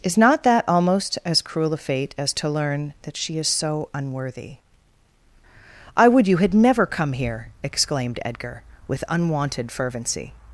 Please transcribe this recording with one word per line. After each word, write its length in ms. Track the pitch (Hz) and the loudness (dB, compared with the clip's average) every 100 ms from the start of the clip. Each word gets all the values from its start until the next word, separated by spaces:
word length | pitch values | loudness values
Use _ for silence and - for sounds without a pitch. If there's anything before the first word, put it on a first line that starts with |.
Is 140 | 185 190 | 0 4
not 260 | 226 311 | 4 6
that 220 | 254 233 - | 4 2 4
almost 520 | 175 180 196 - - | 2 2 0 -2 -6
as 180 | 175 160 | -2 -2
cruel 300 | - 165 156 | -2 -2 -2
a 40 | 156 | -2
fate 380 | - 131 135 - | -4 -4 -4 -4
as 160 | 139 | -4
to 160 | - 151 | -4 -4
learn 440 | 151 147 143 147 - | -2 -2 -4 -6 -10
that 140 | - - | -14 -10
she 220 | - 160 | -6 -4
is 100 | 151 | -4
so 420 | - 160 151 - | -2 -2 -4 -6
unworthy?" 640 | 139 139 131 131 120 - 143 _ _ _ _ _ _ _ _ _ - - - - - | -6 -6 -6 -8 -10 -16 -18 _ _ _ _ _ _ _ _ _ -20 -20 -20 -4 6
"I 120 | 240 | 8
would 180 | 254 196 | 8 4
you 120 | 175 | 4
had 160 | 196 | 4
never 320 | 208 233 240 185 | 6 6 4 0
come 260 | - 147 | 0 -2
here!" 360 | 131 123 113 117 - | -2 -4 -4 -12 -10
exclaimed 560 | 143 - - 143 123 117 | -8 -4 -2 -2 -2 -4
Edgar, 380 | 117 113 120 120 - - - | -8 -8 -12 -12 -20 -18 -6
with 160 | 135 - | -6 -2
unwonted 600 | 165 170 151 143 - 117 | 0 0 0 -2 -4 -8
fervency. 640 | - 127 123 117 - - - - | -4 -6 -4 -8 -8 -10 -16 -20